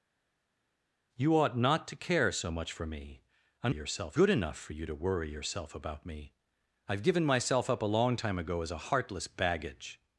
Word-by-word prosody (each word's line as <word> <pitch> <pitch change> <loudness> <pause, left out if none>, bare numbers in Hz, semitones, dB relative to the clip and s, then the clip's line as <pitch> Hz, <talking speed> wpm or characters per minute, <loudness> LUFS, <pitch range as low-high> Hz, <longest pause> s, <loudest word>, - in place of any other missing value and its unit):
"You 155 +5 +4
ought 145 -6 +4
not 155 +6 +3
to - - -8
care 175 -2 +3
so 90 - -2
much 80 0 -5
for 85 - -7
me; 70 -3 -11 0.4
I'm - - +1
yourself 75 -1 -6
good - - +6
enough - - +1
for - - -11
you 80 +1 -8
to 80 - -6
worry 85 0 -2
yourself 75 -1 -6
about 75 +1 -9
me. 75 -4 -12 0.5
I've 100 0 -3
given 175 +1 +4
myself 125 -2 +3
up 125 -3 0
a 105 -1 0
long 120 +3 +4
time 110 -5 -2
ago 85 0 -3
as 80 - -5
a - - -8
heartless - - 0
baggage!" 85 -3 -3
90 Hz, 190 wpm, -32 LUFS, 80-125 Hz, 0.5 s, good